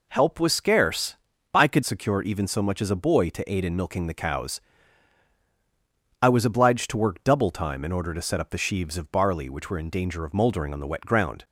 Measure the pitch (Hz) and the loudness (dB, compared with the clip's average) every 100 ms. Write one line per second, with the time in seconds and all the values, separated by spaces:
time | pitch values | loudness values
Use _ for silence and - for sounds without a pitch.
0 | _ - 156 - 165 - - 214 85 - | _ 0 0 2 0 0 2 2 2 0
1 | - - _ _ _ - 147 151 - 104 | -8 -10 _ _ _ 2 4 2 0 -4
2 | - 98 98 101 98 - 101 98 98 98 | -2 0 0 -2 -2 0 -2 -2 -2 0
3 | 147 151 85 - - 98 90 87 87 98 | 2 2 2 -2 -4 -2 -2 -2 -4 -4
4 | 85 80 82 69 64 - _ _ _ _ | -6 -4 -4 -4 -6 -12 _ _ _ _
5 | _ _ _ _ _ _ _ _ _ _ | _ _ _ _ _ _ _ _ _ _
6 | _ _ 127 123 113 107 123 120 - 107 | _ _ 4 6 2 6 6 4 -2 0
7 | 110 90 - 143 101 - 80 67 76 90 | 0 0 2 4 2 0 -4 -4 -4 -4
8 | 85 82 - 92 80 87 - 98 80 87 | -4 -6 -4 -4 -4 -4 -2 -2 -4 -6
9 | 78 95 98 85 67 69 - 87 80 92 | -2 2 2 0 -6 -10 -8 -6 -4 -4
10 | 90 85 80 98 120 92 73 71 71 80 | -4 -4 -4 0 2 0 -4 -6 -6 -8
11 | - 113 80 - - | 0 2 2 -4 -16